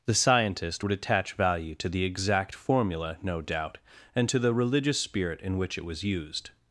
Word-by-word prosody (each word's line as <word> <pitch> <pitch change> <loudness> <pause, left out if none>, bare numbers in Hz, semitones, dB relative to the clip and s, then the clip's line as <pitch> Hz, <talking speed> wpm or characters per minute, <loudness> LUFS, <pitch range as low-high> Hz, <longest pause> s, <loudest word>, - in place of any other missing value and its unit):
The 115 - +3
Scientist 105 -8 +4
would 100 0 -2
attach 95 -1 +1
value 85 -5 0
to 90 - -4
the 95 +1 0
exact 95 +1 0
formula, 85 - 0
no 90 -4 -3
doubt, 80 0 -5 0.4
and 120 -1 +2
to 130 - +3
the 120 -1 +3
religious 140 +4 +2
spirit 95 - -2
in 95 0 -3
which 95 0 -2
it - - -8
was 85 +1 -7
used. 85 -6 -4
95 Hz, 190 wpm, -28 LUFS, 85-115 Hz, 0.4 s, Scientist